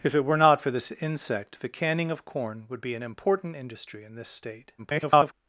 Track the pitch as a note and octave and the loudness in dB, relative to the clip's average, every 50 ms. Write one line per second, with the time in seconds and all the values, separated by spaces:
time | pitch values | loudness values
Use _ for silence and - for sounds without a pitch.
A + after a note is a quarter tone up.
0 | - C#3+ C#3 D3 C3+ C#3 D#3 D#3 D#3 D#3 D3 - - C#3 B2 B2+ - - - - | 0 2 2 2 2 2 4 8 8 8 8 8 4 -2 -2 -2 -4 -6 -8 -6
1 | E3 D#3 D#3 C#3+ - - A#2+ G2+ G2+ _ - - - A#2+ - - E3+ D#3 D#3+ E3 | -6 -4 -4 -4 -4 -4 -4 -4 -4 _ -12 -10 -10 -10 -6 -4 -2 -2 0 -2
2 | E3 E3 D#3+ - _ - - D3 B2 G#2+ A2 A2 A2 A2+ B2+ A2+ - B2+ A#2+ A2+ | -2 -4 -4 -6 _ -8 -6 -6 -6 -6 -8 -12 -12 -12 -12 -8 -6 -8 -6 -6
3 | A#2+ A#2 A2 - - G3 G3 F#3+ F#3+ E3+ E3 C#3+ B2+ B2 A2+ - - - - G#2+ | -8 -10 -12 -2 2 2 2 2 0 -10 -12 -10 -12 -12 -12 -12 -14 -14 -14 -18
4 | G#2+ G#2+ A2+ A2+ A#2 - - - - A#2+ A2 A2 _ - _ - A2 - C#3+ D#3 | -16 -16 -16 -14 -12 -10 -12 -10 -10 -12 -14 -14 _ -20 _ -18 -6 -4 -4 -2
5 | D3+ D3 D3+ D3 C#3+ C#3+ - _ _ | 2 4 6 6 6 4 -2 _ _